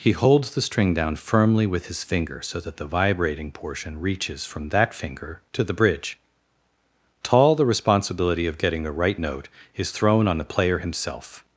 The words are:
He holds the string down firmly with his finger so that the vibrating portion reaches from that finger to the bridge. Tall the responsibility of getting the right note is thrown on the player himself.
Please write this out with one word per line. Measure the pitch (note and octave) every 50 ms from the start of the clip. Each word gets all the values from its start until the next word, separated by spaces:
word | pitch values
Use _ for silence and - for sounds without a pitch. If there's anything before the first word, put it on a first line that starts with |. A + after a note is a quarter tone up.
He | - A2+ G2
holds | - - C3 C#3+ D3 C3+ -
the | - C#3 -
string | - - A#2+ G#2 F#2 E2
down | E2 D#2+ D#2 D2+
firmly | D2 - - - A2 A2 A2 A2 A2 A2
with | G2+ F2+ F2 -
his | - E2+ - -
finger | - F#2+ F2 E2 - C2+ B1
so | - - - F2
that | - E2 -
the | - D2+
vibrating | D2 F2 F2 F#2+ G2+ G2 F2 F2 D#2 D2 D2 D#2 D2+
portion | - - - D#2 C#2 - - D#2 D#2 D#2
reaches | E2 F#2+ F#2+ F#2 - - D2 C2+ -
from | - - D#2 D2+ D2+
that | E2+ G2+ A2+ - -
finger | - - D2+ C2+ C2+ C#2+ D2+ E2 - _ _
to | - -
the | - F#2 F#2
bridge. | F2 A2 G2+ D#2+ - - - - _ _ _ _ _ _ _ _ _ _ _ _ _ _ _ _ _ _ _ _ _
Tall | - - B2 B2 C#3 D3+ D#3+
the | D3 D3
responsibility | B2 G#2+ - - A2 G2+ G2+ G2 - F#2+ F2 F2+ F2 E2+ E2 E2+
of | E2 D#2
getting | - - F2 E2 D#2+
the | D#2 D#2
right | C#2+ D#2 F2 F#2+ G2+
note | - E2+ D2 C2+ C2+ - - _ - - _ _
is | - F#2+ -
thrown | - - G#2+ G#2+ G#2+ A2 A2
on | G2 E2+
the | D#2+ D2+ - -
player | - F#2 F2+ F2+
himself. | E2+ - F2+ E2 - - - C2+ A#1 - - - - _ _ _